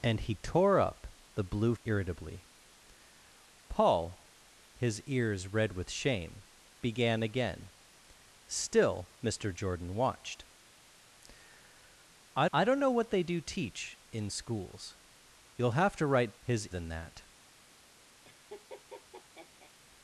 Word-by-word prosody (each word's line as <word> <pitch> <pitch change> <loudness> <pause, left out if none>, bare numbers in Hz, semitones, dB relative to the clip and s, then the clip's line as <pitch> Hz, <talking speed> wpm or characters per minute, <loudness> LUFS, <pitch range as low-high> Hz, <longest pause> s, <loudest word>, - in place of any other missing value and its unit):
And 115 -3 +3
he 110 +1 -3
tore 185 - +5
up - - 0 0.3
the 105 - 0
blue 105 +5 +1
irritably. 100 -7 -4 1.2
Paul, 85 +2 +3 0.5
his 115 -3 -1
ears 110 -9 -1
red 110 -2 0
with 90 -1 -6
shame, 115 - -2 0.4
began 115 -2 +1
again. 115 -3 -2 0.8
Still - - +2
Mister 105 - -2
Jordan 90 -1 -5
watched. 130 +5 -2 1.9
"I - - +5
I - - +5
don't 265 +3 +4
know 270 -2 +5
what 235 -1 +2
they 195 -4 +3
do 175 -1 -2
teach - - -6 0.2
in 105 -3 -4
schools. 105 -2 -7 0.6
You'll 125 0 +3
have 190 - +3
to 155 - +2
write 125 -6 +3
his 115 -4 -1
than 90 -2 -7
that. 80 -1 -11
110 Hz, 110 wpm, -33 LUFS, 95-130 Hz, 1.9 s, tore